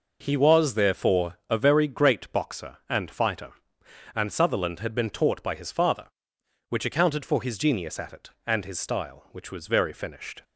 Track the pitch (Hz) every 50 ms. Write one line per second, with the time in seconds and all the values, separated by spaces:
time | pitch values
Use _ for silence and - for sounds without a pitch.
0 | _ _ _ _ - - 143 135 135 151 160 165 160 139 104 107 101 98 92 -
1 | - 110 95 90 87 87 87 _ _ _ 117 110 113 143 147 151 151 147 120 -
2 | 147 139 120 - - - - 202 - _ - - - 67 - _ _ - 135 110
3 | 92 80 - - 117 104 90 - - 65 - _ _ _ _ _ _ - - -
4 | - - - 110 104 104 - - 165 170 131 101 90 87 87 78 110 113 110 120
5 | 117 107 - - 160 139 98 - - 98 82 76 87 - - - 175 170 117 -
6 | - - _ _ _ _ _ _ _ _ _ _ _ _ 120 117 - 123 - 151
7 | 180 165 139 151 139 - 156 123 98 123 110 95 - 156 127 98 85 78 - -
8 | 85 - - - - - _ _ _ 117 113 104 90 95 92 - - - 120 101
9 | 82 69 65 - _ _ - 92 - - - 87 87 95 113 107 92 80 76 -
10 | - 85 76 - - - - - _ _ _